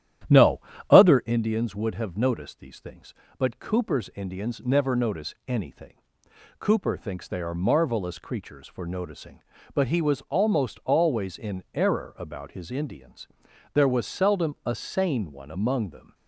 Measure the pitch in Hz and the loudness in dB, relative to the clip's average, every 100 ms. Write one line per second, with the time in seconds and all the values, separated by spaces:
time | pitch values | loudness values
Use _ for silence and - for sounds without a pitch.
0 | _ _ - 139 101 69 - - - 156 | _ _ 6 8 8 2 -12 -20 8 8
1 | 185 135 - 117 110 110 117 98 110 92 | 10 6 4 -2 0 -2 -2 -2 -4 -4
2 | 107 87 127 117 73 - 69 - 85 85 | -6 0 0 0 -8 -16 -18 -16 -16 -18
3 | - _ _ _ 131 - - 220 220 139 | -20 _ _ _ -4 -4 -2 -2 0 -4
4 | - - 95 90 110 113 120 139 135 123 | -4 -8 -6 -4 -6 -4 0 2 2 0
5 | 120 85 76 - - 123 78 - - _ | 0 -4 -10 -14 -4 -4 -4 -12 -20 _
6 | _ _ _ - - _ - 214 131 90 | _ _ _ -20 -20 _ 0 2 0 -2
7 | 107 90 - 92 85 85 98 147 156 113 | -4 -8 -6 -6 -4 -2 2 2 0 -2
8 | 90 - - 117 - 71 - - 87 92 | -4 -8 -8 -8 -8 -20 -16 -10 -6 -6
9 | 85 76 - - _ - - - 123 170 | -6 -10 -16 -20 _ -20 -6 -2 0 0
10 | 151 143 - 151 214 175 127 - - 147 | 0 -2 -2 0 2 2 -2 -6 0 2
11 | 170 120 95 - 107 92 - - 196 110 | 2 0 -4 -6 -8 -8 -8 -2 0 -2
12 | 65 - 80 76 71 98 85 127 147 80 | -6 -12 -10 -10 -10 -12 -8 -6 -6 -10
13 | 64 - - _ _ - _ 147 139 123 | -18 -20 -20 _ _ -20 _ 2 2 2
14 | - - 196 196 160 - - 120 - - | -2 0 2 2 -2 -2 -6 -6 -4 -2
15 | 190 127 85 69 69 85 113 131 98 69 | 0 0 -4 -8 -10 -4 0 0 -4 -8
16 | - _ | -20 _